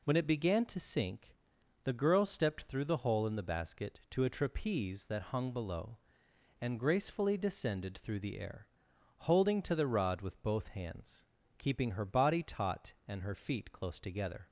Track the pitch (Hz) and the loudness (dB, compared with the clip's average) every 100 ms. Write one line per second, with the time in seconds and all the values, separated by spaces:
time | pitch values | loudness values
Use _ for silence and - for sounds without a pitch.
0 | - 156 147 156 165 214 233 180 - - | 4 2 4 2 4 4 2 -4 -2 0
1 | 92 98 - - _ _ _ _ - 120 | -2 -4 -14 -20 _ _ _ _ -4 2
2 | 147 185 202 - 156 - - 135 143 160 | 4 6 4 2 0 0 -6 -4 0 0
3 | 123 110 110 107 87 82 82 - 101 - | 2 2 2 -2 -2 -2 -2 -6 -8 -10
4 | _ - 127 - 139 - 220 175 95 98 | _ 0 0 2 -2 0 -2 0 -2 -4
5 | - 107 92 127 127 123 104 85 104 117 | -6 -6 -4 -4 -2 -4 -4 -4 -6 -14
6 | _ _ _ _ _ _ 123 117 131 185 | _ _ _ _ _ _ -4 0 2 2
7 | - - 202 202 196 - 123 98 92 95 | 0 0 0 2 -2 -2 -2 -2 -4 -6
8 | - 104 101 95 95 - - _ _ _ | -4 -4 -4 -6 -8 -10 -18 _ _ _
9 | _ _ - 175 190 208 - 160 143 110 | _ _ 4 6 6 2 2 2 4 4
10 | 92 92 95 - 110 107 - 101 85 87 | 4 2 -4 -4 -2 0 -2 -8 -8 -8
11 | - - _ _ _ _ 139 131 120 95 | -14 -18 _ _ _ _ -2 0 -2 -2
12 | 98 127 143 170 160 - 98 - - - | 0 4 4 2 -4 -2 -2 -2 -10 -16
13 | - 101 98 98 - 120 - - 92 - | -10 -6 -6 -6 -4 -4 -4 -6 -6 -6
14 | 101 92 95 - - | -8 -4 -4 -6 -14